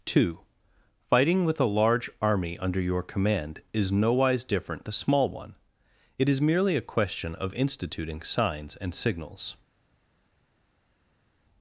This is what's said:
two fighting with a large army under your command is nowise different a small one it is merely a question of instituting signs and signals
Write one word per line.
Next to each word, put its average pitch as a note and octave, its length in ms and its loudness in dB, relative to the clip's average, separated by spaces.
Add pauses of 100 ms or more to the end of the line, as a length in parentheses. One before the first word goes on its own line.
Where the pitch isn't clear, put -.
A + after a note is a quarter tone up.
two F2 360 2 (720)
fighting E3 340 4
with D#3+ 160 0
a C3 40 4
large A2 440 2 (120)
army F#2 360 0
under F#2 240 0
your F2+ 220 0
command F#2+ 580 -2 (100)
is G2+ 200 0
nowise B2 520 2
different - 460 -4
a G#2 120 -6
small C#3 300 2
one - 260 -12 (640)
it C3+ 80 2
is C3+ 140 2
merely F3 340 2
a - 160 -4
question F#2 420 -2
of F#2+ 200 -6
instituting E2 680 -4
signs D#2 540 -2
and F#2 180 -6
signals - 640 -4 (2000)